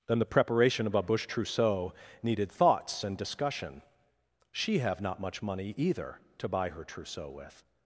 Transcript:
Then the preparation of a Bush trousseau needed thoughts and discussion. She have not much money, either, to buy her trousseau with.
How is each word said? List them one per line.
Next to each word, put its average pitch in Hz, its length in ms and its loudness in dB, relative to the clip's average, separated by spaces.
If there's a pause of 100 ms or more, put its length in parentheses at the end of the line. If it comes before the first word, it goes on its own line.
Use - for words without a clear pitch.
Then 117 120 2
the 110 60 2
preparation 120 600 4
of 101 80 0
a 101 60 6
Bush 110 260 0
trousseau 104 640 0 (280)
needed 107 300 0
thoughts - 520 4
and 98 140 -4
discussion. 92 640 -6 (680)
She 220 280 0
have 98 220 0
not 98 200 -4
much 92 200 -6
money, 98 360 -6
either, 110 420 -4 (200)
to - 80 -6
buy 92 220 -2
her 78 140 -10
trousseau 78 460 -12
with. 69 340 -16 (220)